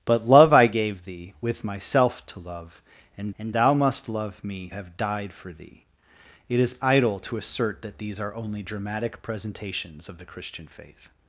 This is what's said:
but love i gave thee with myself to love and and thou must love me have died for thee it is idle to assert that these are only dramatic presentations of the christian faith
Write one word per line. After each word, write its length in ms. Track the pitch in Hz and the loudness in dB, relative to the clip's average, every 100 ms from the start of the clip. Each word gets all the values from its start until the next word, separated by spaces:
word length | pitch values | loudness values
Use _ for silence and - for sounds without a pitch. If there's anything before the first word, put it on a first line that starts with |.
but 220 | - 117 110 | 2 2 8
love 240 | 135 160 | 10 10
i 160 | 143 120 | 8 6
gave 380 | 110 107 95 | 4 -4 -6
thee 300 | 90 87 87 - | -12 -14 -14 -6
with 220 | 117 - | -6 -4
myself 640 | 107 101 - 135 127 - - | -8 -6 0 4 4 2 -16
to 120 | - | -14
love 420 | 87 85 85 - _ - _ - | -12 -12 -14 -20 _ -20 _ -10
and 160 | 104 - | -8 -6
and 140 | 110 | -4
thou 200 | 113 120 | 4 4
must 360 | 143 139 - - | 6 2 0 -6
love 360 | 110 107 - | -6 -6 -8
me 280 | 101 95 90 | -10 -8 -10
have 260 | 95 90 85 | -12 -12 -6
died 380 | 107 104 101 | -4 -4 -8
for 180 | - 92 | -12 -16
thee 320 | 82 80 - _ _ _ _ - _ _ | -16 -18 -20 _ _ _ _ -20 _ _
it 100 | 120 | 2
is 180 | 120 - | 2 0
idle 380 | 131 135 120 98 | 4 4 4 -2
to 160 | - 113 | -8 -8
assert 460 | - - 113 98 | -8 -4 -4 -4
that 160 | 107 - | -14 -10
these 220 | 107 104 | -10 -6
are 140 | 104 | -8
only 280 | 113 110 104 | -8 -8 -8
dramatic 600 | 98 107 101 107 117 - | -8 -8 -6 -4 -6 -8
presentations 840 | - 110 107 98 101 95 90 76 - | -8 -8 -8 -10 -10 -10 -10 -14 -16
of 100 | 87 | -16
the 80 | 90 | -16
christian 400 | - - - 80 | -14 -14 -14 -18
faith 440 | - 76 _ - _ | -18 -20 _ -20 _